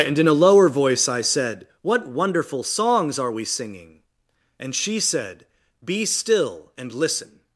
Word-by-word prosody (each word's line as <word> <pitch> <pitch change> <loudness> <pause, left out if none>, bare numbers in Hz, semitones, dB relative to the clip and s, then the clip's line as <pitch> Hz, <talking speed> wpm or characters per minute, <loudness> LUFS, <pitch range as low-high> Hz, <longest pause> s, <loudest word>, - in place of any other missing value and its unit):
And 145 +2 -2
in 160 0 +4
a 155 - +6
lower 185 +5 +7
voice 135 -3 +2
I 125 -1 -3
said: 115 -3 -1
"What - - -1
wonderful 150 -2 -3
songs 215 - 0
are 125 -2 -3
we 110 0 -7
singing?" 90 -10 -8 0.6
and 130 +1 -10
she 215 +8 -2
said, - - -2 0.4
"Be 200 +5 -3
still 465 - -1
and 125 -2 -13
listen." 160 +6 -4
145 Hz, 160 wpm, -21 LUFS, 125-195 Hz, 0.6 s, lower